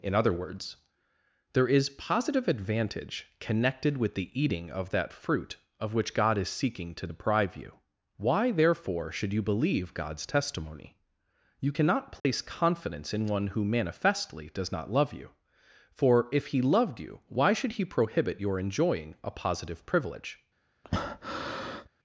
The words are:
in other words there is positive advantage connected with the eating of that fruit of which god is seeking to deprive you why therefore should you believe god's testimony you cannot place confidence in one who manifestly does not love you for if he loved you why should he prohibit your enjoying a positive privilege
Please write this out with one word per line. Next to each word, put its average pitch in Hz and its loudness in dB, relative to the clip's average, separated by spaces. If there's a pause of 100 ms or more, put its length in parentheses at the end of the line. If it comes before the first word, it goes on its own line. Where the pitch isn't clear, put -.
in 95 -2
other 110 4
words 90 -6 (760)
there 127 4
is 139 4
positive 247 -2
advantage 107 -2 (120)
connected 131 0
with 113 0
the 92 -4
eating 87 -2
of 92 -6
that 90 -2
fruit - -4 (220)
of 107 -4
which 110 0
god 110 4
is 95 -2
seeking 87 -4
to - -8
deprive 101 0
you 62 -14 (360)
why 175 0
therefore 127 2
should 98 -2
you 107 2
believe 107 0
god's 78 -4
testimony 78 -4 (680)
you 139 0
cannot 170 0
place - -2
confidence 95 0
in 107 2
one 101 0
who 101 0
manifestly 104 0
does 95 -4
not 80 -4
love 135 2
you - -12 (600)
for 120 6
if 147 0
he 131 2
loved 151 2
you 52 -12 (100)
why 143 4
should 233 -2
he 190 0
prohibit 113 2
your 98 0
enjoying 98 0 (100)
a - -4
positive 85 -4
privilege - -4 (1600)